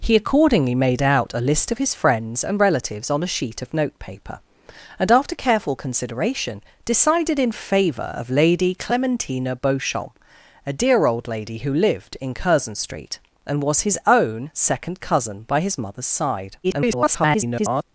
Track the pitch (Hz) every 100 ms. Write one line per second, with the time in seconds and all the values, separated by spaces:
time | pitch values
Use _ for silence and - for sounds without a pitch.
0 | - 220 - 285 311 214 127 123 131 127
1 | 139 139 - 120 123 156 - 233 269 -
2 | 156 113 113 117 - 202 202 139 - 107
3 | - 147 175 - 120 - 123 156 151 _
4 | - 98 - - _ _ - - - -
5 | 185 240 277 320 262 220 165 135 135 123
6 | 120 120 196 262 - 104 - _ - 233
7 | 302 330 320 285 247 - - 196 190 120
8 | - - 120 131 165 170 180 185 - 247
9 | 262 247 - 131 127 131 135 139 - 104
10 | - _ _ - - - - 139 254 240
11 | 139 117 120 110 107 113 139 143 208 101
12 | - - 135 123 185 156 - 101 - -
13 | - - _ _ - 143 143 151 208 202
14 | - 240 135 110 143 - - 135 - 180
15 | - 156 117 98 113 143 190 - 101 113
16 | - - 147 104 95 - 180 - 247 247
17 | 302 - 247 240 120 226 220 - -